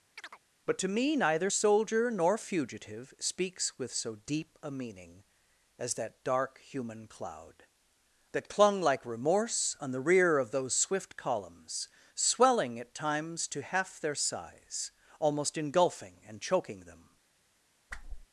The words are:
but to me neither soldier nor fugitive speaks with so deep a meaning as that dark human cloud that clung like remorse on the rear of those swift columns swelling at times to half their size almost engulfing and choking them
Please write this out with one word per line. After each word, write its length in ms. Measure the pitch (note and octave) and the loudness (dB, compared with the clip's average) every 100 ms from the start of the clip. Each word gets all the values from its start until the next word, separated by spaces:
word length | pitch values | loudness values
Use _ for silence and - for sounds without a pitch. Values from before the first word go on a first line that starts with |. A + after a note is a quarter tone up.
| _ - F4 - _ _ - | _ -20 -20 -20 _ _ -4
but 120 | D#3+ | -2
to 80 | F#3+ | 0
me 280 | G#3 C4+ D4+ | 0 2 2
neither 340 | D#3 D#3+ F#3+ | 2 2 0
soldier 640 | - G#3+ G#3 A3 A3+ A#3+ | 2 4 4 2 0 0
nor 260 | G#3+ E3+ A3 | 2 2 2
fugitive 760 | - F3 B2 G#2+ - A2 C3 - | -2 -2 -2 -8 -12 -12 -14 -8
speaks 600 | - - F#3 - - - | -6 -2 -4 -2 -6 -4
with 140 | B2 | -6
so 240 | - A#2+ G#2+ | -6 -6 -10
deep 420 | - D#3 D#3+ _ | -4 -4 -4 _
a 100 | D3+ | -10
meaning 520 | C3+ A#2+ F#2 F2 F2+ _ _ _ _ _ - | -8 -10 -12 -18 -20 _ _ _ _ _ -8
as 160 | B2 | -4
that 280 | - A2 _ | -4 -6 _
dark 360 | - C3 C3 - | -2 0 -2 -8
human 480 | - C#3 A#2 A2 A2 | -10 -8 -8 -10 -16
cloud 560 | - F#2+ D#2 D#2+ - - _ _ _ _ _ _ | -12 -10 -10 -18 -20 -20 _ _ _ _ _ _
that 180 | D3 - | -8 -4
clung 340 | - G#3 G3+ | 6 6 8
like 240 | D#3+ C3+ A#2+ | 2 2 -2
remorse 680 | A#2 C#3+ G3 A3+ - - - | -2 2 2 2 -2 -4 -4
on 120 | C3+ | -6
the 100 | B2+ | -2
rear 360 | C#3 F#3 F3+ D3 | 4 6 8 4
of 140 | A#2+ | 2
those 240 | C#3 C3 | -2 0
swift 420 | - - F#3+ - - | 0 0 -2 -4 -8
columns 720 | D3+ A2+ F2+ E2+ D#2+ - - _ - - | -2 -2 -4 -18 -12 -10 -10 _ -16 0
swelling 640 | - - B3+ A#3 C3+ A#2 | 0 6 6 6 0 -4
at 120 | B2 | -10
times 540 | - D3+ D3+ D#3+ E3 - | -4 -2 -2 -4 -6 -6
to 160 | D3 | -6
half 380 | B2+ F#3 F#3 - | -2 -2 -2 -4
their 160 | D#3 C#3+ | -4 -2
size 760 | - A2 D#2+ - _ - - _ _ - | -2 -4 -10 -18 _ -10 -10 _ _ -2
almost 360 | D3+ D3 C#3+ - | 0 0 -4 -4
engulfing 600 | D3+ E3+ E3+ - G2 F2 - | 0 4 4 2 -16 -18 -18
and 140 | G#2+ | -14
choking 400 | - F#3 D3+ G2 | 0 0 0 -14
them 300 | F2 E2 E2 _ _ _ _ _ _ _ _ - - - - | -14 -20 -20 _ _ _ _ _ _ _ _ -14 -10 -12 -12